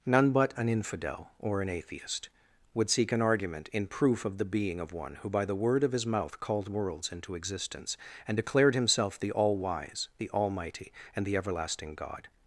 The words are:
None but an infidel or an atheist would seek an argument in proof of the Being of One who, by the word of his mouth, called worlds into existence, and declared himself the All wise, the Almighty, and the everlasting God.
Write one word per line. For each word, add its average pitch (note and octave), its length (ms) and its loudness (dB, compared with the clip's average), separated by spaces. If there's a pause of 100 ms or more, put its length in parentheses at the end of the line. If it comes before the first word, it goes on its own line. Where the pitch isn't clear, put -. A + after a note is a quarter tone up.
None C3+ 260 6
but C3+ 260 4
an A#2+ 100 0
infidel E2+ 720 -2
or G2+ 220 -2
an F#2+ 80 -2
atheist - 600 -8 (440)
would A2 160 2
seek A#2 220 4
an A#2 100 2
argument G2 520 2
in G#2 120 0
proof B2+ 400 2
of G2 120 -4
the G#2+ 80 0
Being F#2+ 340 -2
of D#2+ 140 -8
One D2+ 280 -8
who, G#2+ 80 -6
by G2+ 160 2
the G2 100 -2
word A#2+ 280 2
of C#3 80 2
his A#2+ 140 -2
mouth, G#2+ 340 -2
called G#2 300 -2
worlds F#2+ 420 -4
into F2 240 -8
existence, F2 640 -8 (300)
and A2 100 0
declared C3+ 400 6
himself A2 440 2
the G2+ 120 -2
All G#2 280 4
wise, F2+ 600 -4
the A2 120 -6
Almighty, G2 640 -2 (240)
and G2+ 100 -2
the G2 100 0
everlasting E2 600 -4
God. C#2+ 320 -10 (180)